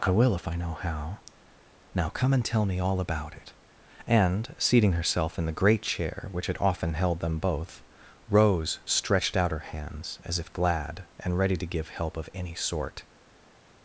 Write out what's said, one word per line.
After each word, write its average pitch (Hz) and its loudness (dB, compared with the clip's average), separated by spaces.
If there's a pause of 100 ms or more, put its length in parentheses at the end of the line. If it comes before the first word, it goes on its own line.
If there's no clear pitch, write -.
"I - 2
will 110 4
if 87 -4
I 85 -4
know 85 -4
how. 82 -4 (720)
Now, 85 0
come 135 2
and 127 2
tell 110 2
me 92 0
all 92 0
about 78 -4
it." - -20 (540)
And, 101 4
seating 107 6
herself 85 0
in 85 0
the 80 0
great 104 4
chair - -4
which 90 -4
had 90 -2
often 92 0
held 87 2
them 82 -2
both, 80 -2 (440)
Rose 101 4
stretched - 0
out 87 2
her 80 -2
hands 76 -10
as 82 -2
if - -8
glad 85 -2 (140)
and 90 -2
ready 95 2
to 85 -4
give 82 -4
help - -4
of 80 -8
any 87 -8
sort. - -6 (800)